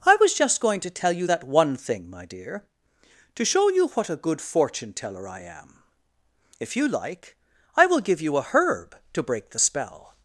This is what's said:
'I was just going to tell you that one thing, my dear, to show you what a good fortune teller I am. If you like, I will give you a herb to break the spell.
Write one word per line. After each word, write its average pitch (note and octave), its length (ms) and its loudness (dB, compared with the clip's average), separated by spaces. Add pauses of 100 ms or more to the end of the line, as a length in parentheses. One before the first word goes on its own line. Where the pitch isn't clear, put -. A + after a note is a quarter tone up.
'I G4 140 8
was G#4 140 6
just - 260 0
going G#3+ 220 0
to F3+ 80 -8
tell F3+ 220 0
you F3 160 -2
that F3 200 0
one C#3 320 4
thing, G2 340 -8
my F2+ 160 -14
dear, F#2 380 -12 (720)
to A#3+ 80 -4
show G4 260 2
you F#4 200 2
what G#3+ 200 -4
a E3+ 60 -4
good D#3+ 260 -4
fortune B2+ 520 -2
teller G2 340 -10
I F#3 140 -14
am. E3+ 420 -20 (760)
If - 160 -10
you C#4+ 120 0
like, D3 480 -6 (400)
I E4 100 8
will F4+ 140 2
give F3+ 220 0
you D3+ 160 0
a C3+ 160 0
herb C#4 420 0 (180)
to D#3 100 -2
break A#2 280 -4
the - 80 -6
spell. G2+ 560 -4 (100)